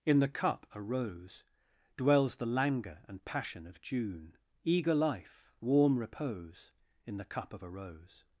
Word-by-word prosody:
In 150 Hz, -3 st, +6 dB
the 140 Hz, 0 st, +6 dB
cup 140 Hz, -, -1 dB
a 105 Hz, -, -10 dB
rose 100 Hz, -6 st, -5 dB, 0.5 s
Dwells 135 Hz, -1 st, +5 dB
the 120 Hz, -, -3 dB
languor 120 Hz, -, 0 dB
and 95 Hz, -1 st, -13 dB
passion 80 Hz, -, -6 dB
of 90 Hz, -, -18 dB
June, 95 Hz, -11 st, -5 dB, 0.3 s
Eager 165 Hz, -1 st, +3 dB
life, 150 Hz, -, -1 dB
warm 135 Hz, +2 st, +5 dB
repose, 110 Hz, -, -7 dB, 0.3 s
In 100 Hz, -, -7 dB
the 100 Hz, -, -8 dB
cup -, -, -7 dB
of 105 Hz, -, -11 dB
a 90 Hz, -, -11 dB
rose. 90 Hz, -2 st, -14 dB
115 Hz, 155 wpm, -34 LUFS, 95-140 Hz, 0.5 s, In